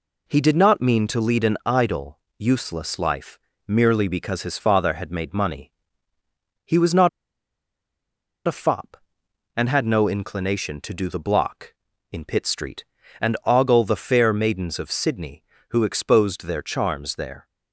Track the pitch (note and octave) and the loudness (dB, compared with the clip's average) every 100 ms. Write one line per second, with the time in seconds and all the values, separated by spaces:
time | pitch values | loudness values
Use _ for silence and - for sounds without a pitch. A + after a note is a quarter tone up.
0 | _ _ _ C#3+ C#3+ D3+ G3+ - B2+ A2+ | _ _ _ 2 2 4 4 4 2 2
1 | G#2+ A#2 A2+ A#2+ A2 G#2 - B2+ A#2 D#2+ | 0 -2 0 2 0 0 0 0 0 -2
2 | C#2 - _ _ G#2 B2+ - E2 D#2+ - | -6 -18 _ _ 0 0 -2 -8 -8 -4
3 | E2 C#2 - - _ _ - G#2+ A#2 A2 | -2 -4 -8 -20 _ _ -2 2 4 2
4 | G2 F2 - F#2+ F2 - A2 G2 F2 D#2 | 0 -2 -4 -6 -6 -2 2 2 2 -2
5 | E2+ F2 D2+ G2+ G2 C#2 - _ _ _ | -6 -6 -6 -2 -4 -4 -14 _ _ _
6 | _ _ _ _ _ _ _ E3+ E3+ F3+ | _ _ _ _ _ _ _ 2 4 4
7 | F3+ _ _ _ _ _ _ _ _ _ | 4 _ _ _ _ _ _ _ _ _
8 | _ _ _ _ F3 - - G2 - _ | _ _ _ _ -8 -2 -2 -2 -8 _
9 | _ _ _ _ _ - A#2+ C#3 A2+ A2 | _ _ _ _ _ -2 0 0 2 2
10 | G#2 G2+ F#2+ G2 F#2 G2+ - D2 - F2 | 2 0 -6 -4 -2 -2 -4 -10 -10 -6
11 | F#2 E2+ D#2 G2+ C#2 - - _ _ _ | -4 -4 0 0 0 -8 -20 _ _ _
12 | _ F#2 D2+ - - - C#2 - _ _ | _ -12 -4 -4 -2 -6 -8 -12 _ _
13 | _ - A2+ A2+ - B2 C3 A#2+ G#2 G#2 | _ -4 -4 -2 2 2 6 4 4 -2
14 | - B2 A2+ G#2 A2 F#2 F2 D#2 D2+ - | 2 2 4 2 0 -2 -4 -6 -8 -2
15 | D#3+ A2+ D2+ C#2 _ _ _ A#2+ G#2+ - | -4 -4 -10 -12 _ _ _ 0 0 -2
16 | - A#2 G2+ F#2 E2 D#2+ - C#3 G2 D2 | 4 4 4 -4 -6 -6 -4 -4 -2 -2
17 | C#2+ - C#2 C#2 _ _ _ | -8 -8 -10 -10 _ _ _